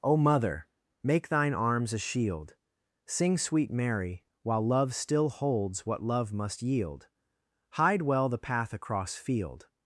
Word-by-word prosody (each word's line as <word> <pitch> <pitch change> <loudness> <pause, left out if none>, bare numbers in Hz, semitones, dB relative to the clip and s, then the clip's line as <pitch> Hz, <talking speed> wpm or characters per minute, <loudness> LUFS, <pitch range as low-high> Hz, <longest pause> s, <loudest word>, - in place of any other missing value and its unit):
O 145 +3 +5
mother! 150 -6 +3 0.4
make 155 +6 +2
thine 145 -2 +3
arms 120 -1 +1
a - - -1
shield, 100 -8 -3 0.5
Sing, 180 +1 +2
sweet 155 -2 +1
Mary! 110 -7 -2 0.2
While 110 -1 +1
love 130 +1 +2
still 150 +3 +2
holds 110 -9 -2
what 115 -2 -3
love 120 -1 -1
must 105 0 -5
yield 115 - -2 0.6
Hide 175 +5 +4
well 135 -3 +3
the 120 -2 -2
path 115 -1 -3
across 100 -3 -4
field! 100 - -4
120 Hz, 145 wpm, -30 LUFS, 105-140 Hz, 0.6 s, O